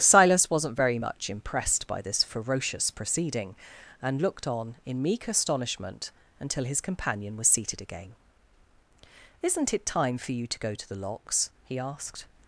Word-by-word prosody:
Silas 185 -2 +10
wasn't 155 -6 0
very 120 -2 +2
much 115 -3 -5
impressed 105 +2 0
by - - -5
this 100 +1 +3
ferocious 130 +5 -1
proceeding, 115 - -3 0.5
and 135 +3 -2
looked 195 - -2
on 115 0 -5
in 130 0 -5
meek 200 - -1
astonishment 150 - -1 0.3
until 140 0 -3
his 140 +3 0
companion 110 - -5
was 115 +1 +4
seated 110 -3 +5
again. 95 +2 -14 1.3
"Isn't 335 - +1
it 210 - -2
time 125 -8 0
for 125 - -8
you 120 -2 -5
to - - -4
go 110 -2 -4
to 105 - -10
The - - -10
Locks?" 100 +3 -1
he 130 - -8
asked. 135 +2 -8
125 Hz, 160 wpm, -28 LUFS, 110-155 Hz, 1.3 s, Silas